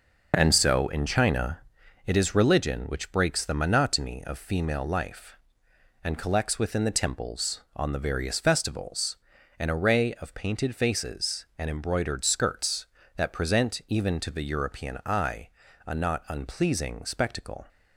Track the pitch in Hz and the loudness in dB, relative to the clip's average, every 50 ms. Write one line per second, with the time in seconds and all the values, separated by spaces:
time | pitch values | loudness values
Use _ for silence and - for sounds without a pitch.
0 | _ _ _ _ _ _ - 82 80 80 76 - - 71 64 65 69 - - 73 | _ _ _ _ _ _ 2 4 6 6 6 6 4 4 4 4 2 0 0 -2
1 | 73 69 - - 127 104 71 62 60 64 80 - - - _ _ - - - _ | -2 0 2 2 4 4 2 0 -2 -4 -6 -10 -14 -20 _ _ -20 -20 -20 _
2 | - - 90 98 95 - - 104 107 135 185 170 - 78 64 58 64 65 71 69 | -4 2 4 4 4 4 4 4 6 6 6 4 2 0 -4 -4 -4 -6 -6 -8
3 | - - - 95 92 82 - - - - 78 71 76 82 104 131 147 - - 73 | -8 -2 2 2 2 2 0 -2 -2 -2 0 2 4 4 4 4 4 4 0 -2
4 | 69 62 62 64 - - 73 - - - 101 90 82 80 76 69 67 80 95 90 | -2 -4 -8 -10 -8 -8 -10 -10 -4 -2 0 0 2 0 0 -2 -2 0 -2 -2
5 | 71 - - - - - - _ _ _ _ _ _ _ _ _ _ _ _ _ | -2 -4 -10 -16 -20 -20 -20 _ _ _ _ _ _ _ _ _ _ _ _ _
6 | - 85 80 - - 92 92 107 107 - - - 113 - - 110 107 110 107 - | -4 -4 -4 -2 0 2 2 2 2 0 -2 -2 -2 -2 0 0 0 2 2 2
7 | - 73 62 - 60 60 58 - - - - - _ _ _ - 71 73 71 71 | 0 0 -2 -4 -8 -8 -6 -6 -6 -6 -6 -8 _ _ _ -4 -2 -2 -2 -2
8 | 71 73 67 65 65 65 - - - 160 165 - - - 73 - - - - - | -2 -2 -2 -2 -2 -4 -6 0 2 2 2 2 0 -4 -6 -6 -10 -8 -6 -6
9 | - - - _ _ _ _ - - _ _ - 85 80 80 82 90 110 113 120 | -6 -6 -6 _ _ _ _ -20 -20 _ _ -4 -2 -2 0 2 4 4 6 6
10 | 117 120 117 - 82 - - - - 95 113 - 139 127 117 - 123 120 107 - | 4 0 -2 -8 -12 -12 -12 -6 -4 -4 -2 -2 -2 -4 0 0 0 2 2 0
11 | - - - - - - - - - _ _ - 80 78 76 76 71 85 87 87 | -4 -6 -4 -2 -2 -2 -2 -6 -10 _ _ -6 -4 -2 -2 -2 -2 0 0 2
12 | 85 76 71 67 - - - - 123 - - - - - - - - _ _ _ | 2 0 -2 0 0 0 0 2 0 -2 -2 -2 -4 -4 -4 -6 -8 _ _ _
13 | - _ _ - 82 - - - 87 80 101 113 123 113 - - - _ 107 110 | -20 _ _ -2 -2 -2 0 -4 0 2 4 2 2 0 -2 -8 -4 _ 0 0
14 | 101 101 87 78 - - 76 80 76 71 76 73 69 67 - - - 69 64 - | 2 0 0 0 -2 -4 -6 -6 -4 -2 -2 -2 -2 -4 -6 -8 -8 -8 -8 -8
15 | _ - 104 104 82 65 57 55 - - _ _ - - - _ - - 78 80 | _ -2 0 0 0 -2 -4 -6 -12 -18 _ _ -20 -20 -20 _ -8 -4 -2 0
16 | 85 87 82 - - - 80 71 69 - - - 170 175 131 80 78 62 58 58 | 0 0 -2 -2 -6 -6 -6 -6 -6 -8 -2 0 0 0 2 0 -2 -6 -6 -8
17 | - - - - 123 113 - - - - - - - - _ _ _ _ _ | -10 -10 -2 -2 -2 -2 -2 -10 -10 -10 -12 -12 -14 -18 _ _ _ _ _